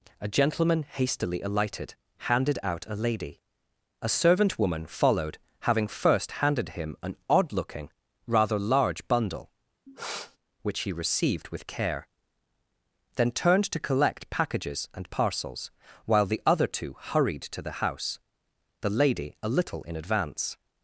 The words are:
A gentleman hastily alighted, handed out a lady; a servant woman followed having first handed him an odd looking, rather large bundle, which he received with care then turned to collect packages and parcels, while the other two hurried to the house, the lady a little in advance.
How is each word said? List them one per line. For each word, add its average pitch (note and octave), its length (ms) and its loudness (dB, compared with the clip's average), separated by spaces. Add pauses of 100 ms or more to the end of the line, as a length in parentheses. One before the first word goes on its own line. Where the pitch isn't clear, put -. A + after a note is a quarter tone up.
(180)
A G#2+ 80 -4
gentleman D#3 560 2
hastily G#2+ 580 -2
alighted, G#2 540 -2 (340)
handed C3 340 2
out F2 240 -2
a G#2 80 -4
lady; G2+ 480 -4 (600)
a A#2 60 -4
servant F#3 500 4
woman E2 280 0
followed F2+ 520 0 (260)
having A2 260 2
first - 500 2
handed C#3+ 300 0
him D#2 340 -6
an F#2 140 -6 (120)
odd E3 220 4
looking, E2 400 -4 (340)
rather A2 320 4
large G#2+ 520 2
bundle, G2 420 0 (1120)
which G#2 180 -2
he G2 120 -2
received E2+ 560 -2
with - 180 -8
care E2 400 -4 (1080)
then A#2+ 160 2
turned F#3 380 4
to D#3+ 100 -4
collect C3+ 500 0
packages - 640 -4
and F#2 160 -8
parcels, - 600 -4 (340)
while G#2+ 220 4
the G#2 200 -2
other D#3 220 4
two C#2+ 260 -6
hurried G2+ 480 0
to - 180 -10
the D#2+ 220 -6
house, - 380 -4 (640)
the G#2 80 0
lady A2 520 2
a G#2+ 60 -2
little C3 340 -2
in E2 140 -8
advance. F2 600 -4 (280)